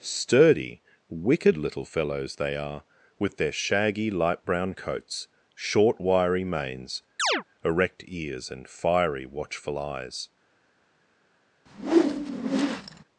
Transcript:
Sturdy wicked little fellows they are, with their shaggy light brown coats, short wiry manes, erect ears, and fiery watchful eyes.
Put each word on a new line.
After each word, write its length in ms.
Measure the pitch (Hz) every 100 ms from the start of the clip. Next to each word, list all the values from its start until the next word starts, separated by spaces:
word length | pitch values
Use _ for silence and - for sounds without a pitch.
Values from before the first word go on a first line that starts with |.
Sturdy 760 | - - - 120 160 95 64 58 _ _ _
wicked 480 | 82 92 160 - 76
little 280 | 73 71
fellows 520 | 65 85 73 71 67 -
they 200 | 73 71
are, 280 | 73 73 _ _ _ _
with 180 | 101 -
their 160 | 80
shaggy 580 | - - 101 107 101 110
light 360 | 92 82 - -
brown 280 | 90 92
coats, 540 | - - 64 _ - - _ _
short 460 | - - 110 110 -
wiry 440 | 90 92 90 90
manes, 580 | 92 82 67 65 64 - _ - - 370 - _
erect 400 | 87 82 92 - -
ears, 460 | 87 76 64 -
and 160 | 65 65
fiery 580 | - 85 87 85 67 64
watchful 500 | 69 73 - - 71
eyes. 540 | 73 67 64 - - _ _ _ _ _ _ _ _ _ _ _ _ _ _ 208 262 330 285 - - - 269 269 285 - - - -